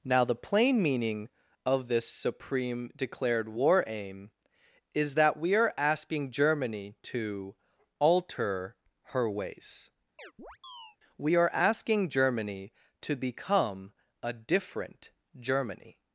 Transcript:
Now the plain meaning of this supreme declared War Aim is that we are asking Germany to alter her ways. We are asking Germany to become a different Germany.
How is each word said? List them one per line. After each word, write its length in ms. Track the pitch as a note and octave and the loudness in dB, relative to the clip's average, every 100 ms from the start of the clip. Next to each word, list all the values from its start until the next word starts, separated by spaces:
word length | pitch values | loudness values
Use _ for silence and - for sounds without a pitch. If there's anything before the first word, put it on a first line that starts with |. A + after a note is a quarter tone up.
Now 220 | C3 B2+ | 4 4
the 100 | B2 | 4
plain 460 | A#2 - G3+ B3+ B3 | 0 0 2 4 4
meaning 480 | E3 B2+ A2+ G#2+ G#2+ _ _ _ | 4 2 0 -2 -8 _ _ _
of 220 | B2+ C3+ B2 | 0 0 2
this 200 | A#2 - | 0 0
supreme 840 | - B2 - - C3 B2 A#2+ A#2+ | -2 -4 -4 -4 -2 -2 -4 -8
declared 540 | - C3 - B2 A#2 A2 | -6 -8 -2 0 0 -2
War 340 | A2+ C#3+ F#3 A2 | 0 4 4 2
Aim 440 | G#2+ G2 F#2+ G2+ _ _ _ _ _ _ | -6 -6 -10 -14 _ _ _ _ _ _
is 220 | D3+ D3+ | -2 0
that 220 | C#3 D3+ D3 | 4 4 4
we 180 | E3+ | 0
are 180 | G#3 A3+ - | 2 2 2
asking 540 | D3 D#3 - D#3 C#3 | 0 0 -2 -4 -4
Germany 640 | B2 D3 D#3 B2 G#2+ G2+ - | 2 4 4 -2 -4 -8 -12
to 520 | - B2 G#2+ G2+ G2 - _ _ _ _ | -8 -4 -2 -4 -8 -12 _ _ _ _
alter 760 | D3+ F3+ E3+ - A2 F#2+ F#2 _ _ _ | 4 4 0 -4 -2 -2 -6 _ _ _
her 260 | - B2+ A#2 | -6 -2 0
ways. 640 | G2+ F#2 - - - - _ _ - G4 - - - C6+ B5 A5+ _ _ - | -2 -6 -8 -14 -14 -16 _ _ -20 -20 -18 -20 -18 -20 -18 -20 _ _ -6
We 180 | D3 | 2
are 140 | E3+ E3+ | 4 2
asking 560 | - F#3 A3 - G#3+ F3+ | 4 2 2 0 0 2
Germany 640 | C3+ C3 A#2+ G#2+ G2 G2 _ _ _ | 2 2 2 -4 -6 -12 _ _ _
to 140 | - | -4
become 760 | C#3 B2+ - - G3 A#2 F#2+ F#2+ _ _ _ | -2 -2 -6 2 2 2 -4 -12 _ _ _
a 120 | A#2+ | -8
different 760 | A#2+ A2+ F#3 - A2 F2+ - - _ _ C3 | -6 0 0 0 -6 -8 -10 -20 _ _ -8
Germany. 640 | A#2+ C3+ A#2+ F#2 - - _ | -2 -2 -2 -10 -16 -20 _